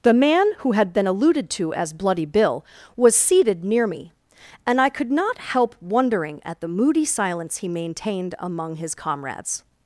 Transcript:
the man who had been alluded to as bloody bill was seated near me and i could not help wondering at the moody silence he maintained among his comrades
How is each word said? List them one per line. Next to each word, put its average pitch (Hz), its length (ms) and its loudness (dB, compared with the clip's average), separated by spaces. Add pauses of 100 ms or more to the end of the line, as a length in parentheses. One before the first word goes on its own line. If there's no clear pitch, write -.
the 233 100 6
man 302 340 4 (120)
who 262 120 -2
had 202 220 0
been 196 120 2
alluded 226 460 2
to 160 220 -4
as 165 200 -4
bloody 175 320 0
bill 151 400 2 (300)
was 233 200 6
seated 226 480 4
near 226 220 0
me 175 280 -8 (520)
and 247 160 2
i 269 80 4
could 262 220 -4
not 381 260 0
help 247 420 -2
wondering 180 640 -2
at 165 160 -10
the 170 80 -8
moody 269 380 0
silence 175 520 -4
he 196 100 -8
maintained 175 720 -6
among 165 380 -8
his 160 180 -8
comrades - 680 -8 (220)